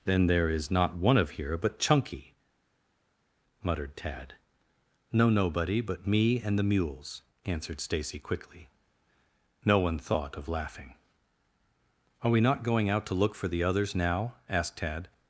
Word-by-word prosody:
"Then 95 -1 +4
there 85 -1 +3
is 80 -2 -3
not 90 -1 +2
one 105 +10 +5
of - - +2
here 80 +2 -5
but 110 +5 -2
Chunky," 150 -4 +1 1.3
muttered 70 -1 -4
Tad. - - -9 0.8
"No 115 +1 +5
nobody 95 +1 +1
but 95 -2 -7
me 110 +4 +4
and 105 -2 -1
the 100 - +1
mules," 80 -8 -2 0.2
answered 85 -5 -5
Stacy - - -3
quickly. - - -9 1.0
No 105 -1 +7
one 85 -4 0
thought - - -3
of 70 - -11
laughing. 80 -2 -7 1.3
"Are 115 - +2
we 115 - +5
not 125 +1 +3
going 115 -3 +2
out 105 +1 0
to - - -3
look 105 +3 +1
for 95 - -4
the 85 0 -2
others 100 +3 +1
now?" 90 +7 -1
asked 85 -3 -2
Tad. 85 +3 -6
95 Hz, 155 wpm, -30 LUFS, 85-110 Hz, 1.3 s, No